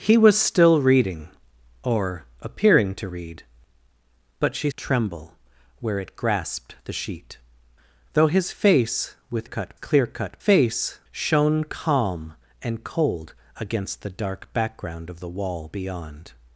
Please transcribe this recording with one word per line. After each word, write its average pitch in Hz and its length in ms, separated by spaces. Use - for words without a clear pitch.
He 226 140
was 214 180
still 165 460
reading, 104 480
or 98 420
appearing 123 540
to - 120
read, 87 380
but 135 160
she - 220
tremble 95 600
where 107 180
it 95 160
grasped - 720
the - 80
sheet, - 440
though 156 140
his 180 260
face - 640
with 117 200
cut - 320
clear 135 320
cut - 300
face, - 720
shone 151 540
calm 98 720
and 113 220
cold 98 500
against 101 460
the 101 80
dark 95 420
background 85 580
of 85 120
the 87 80
wall 90 420
beyond. 85 600